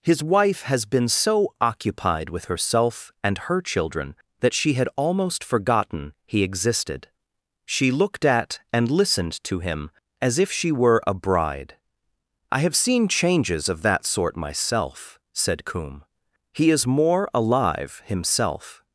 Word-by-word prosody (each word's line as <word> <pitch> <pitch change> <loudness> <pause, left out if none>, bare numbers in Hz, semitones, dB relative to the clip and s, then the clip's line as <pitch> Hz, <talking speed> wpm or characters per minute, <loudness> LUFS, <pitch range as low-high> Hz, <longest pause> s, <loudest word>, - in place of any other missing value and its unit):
His 170 -2 +2
wife 195 +3 +3
has 130 -4 0
been 120 +3 +1
so 210 - +3
occupied 115 -1 -1
with - - -8
herself 115 0 0
and 100 -1 0
her 180 - -2
children 70 - -4 0.2
that 125 - +2
she 150 - +2
had 125 -1 0
almost 175 +5 -1
forgotten 80 - -1
he 105 - 0
existed. 95 +4 -1 0.6
She 130 -1 +2
looked 175 +4 0
at 120 -5 +1
and 115 0 +2
listened 140 - +1
to 95 - -4
him 80 -3 -6 0.3
as 130 +5 +1
if 195 +1 +2
she 170 -3 0
were 120 -4 +4
a - - +2
bride." 80 -7 -2 0.8
"I 130 - +1
have 175 -1 +1
seen 245 -4 +4
changes 145 - +2
of 85 -4 -4
that - - +2
sort - - 0
myself," 75 - -3 0.2
said - - -1
Coombe. 75 -5 -9 0.5
"He 160 +2 +3
is 140 -6 +3
more 165 +9 +2
alive 120 +3 0
himself. 90 -3 -1
125 Hz, 145 wpm, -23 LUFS, -, 0.8 s, were